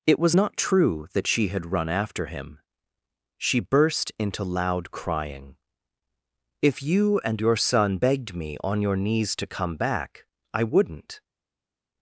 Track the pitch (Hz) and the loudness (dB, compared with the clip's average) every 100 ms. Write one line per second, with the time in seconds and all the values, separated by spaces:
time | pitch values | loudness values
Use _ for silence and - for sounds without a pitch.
0 | - 156 170 175 202 - - 190 143 78 | 4 4 4 4 2 -4 2 4 4 0
1 | 76 98 - - 98 95 85 90 80 90 | -2 -2 0 0 0 -2 -2 -2 0 -2
2 | 107 - 76 78 71 73 _ _ _ _ | -4 -6 -6 -8 -10 -16 _ _ _ _
3 | _ _ _ _ - 127 92 139 156 - | _ _ _ _ -2 -2 2 4 4 2
4 | - - 104 - 92 90 90 90 87 - | -6 -4 -4 -2 -4 0 0 -2 -4 -8
5 | - 78 76 69 69 - _ _ _ _ | -4 -4 -4 -10 -16 -20 _ _ _ _
6 | _ _ _ _ _ _ 147 135 139 190 | _ _ _ _ _ _ 0 0 0 2
7 | 208 208 113 110 110 113 - 117 101 95 | 2 0 -2 0 0 2 2 2 2 2
8 | 127 139 117 87 78 73 95 104 104 95 | 2 0 -4 -6 -6 -4 -2 0 0 0
9 | 101 113 104 - 98 - 90 80 123 107 | 0 0 0 -4 -8 -4 -4 -2 -2 -2
10 | 71 - _ _ _ 110 113 156 170 78 | -6 -14 _ _ _ -2 2 2 2 -6
11 | - - _ _ _ _ _ _ _ _ | -14 -20 _ _ _ _ _ _ _ _